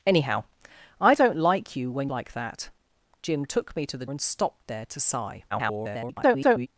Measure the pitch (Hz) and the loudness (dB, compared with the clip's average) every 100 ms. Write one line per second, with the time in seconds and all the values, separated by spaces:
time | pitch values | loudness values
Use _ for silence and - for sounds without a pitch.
0 | - 180 127 107 - _ - - - _ | 4 4 4 -2 -4 _ -20 -20 -20 _
1 | 208 285 254 160 165 190 - 139 123 131 | 6 8 6 6 2 2 -2 -6 -4 -4
2 | 139 127 - 117 117 - - _ _ _ | -4 -4 -6 -8 -8 -10 -16 _ _ _
3 | _ _ - 151 143 - - - 143 131 | _ _ -2 -2 0 -2 -2 -8 -6 -8
4 | 131 143 - - 196 _ - 110 104 147 | -10 -8 -8 -2 -2 _ -10 -10 -8 -6
5 | - 127 104 104 _ 101 110 107 110 104 | -4 -4 -6 -10 _ -4 -2 -4 -6 -8
6 | 120 - 277 220 262 220 123 | -8 0 2 4 2 2 0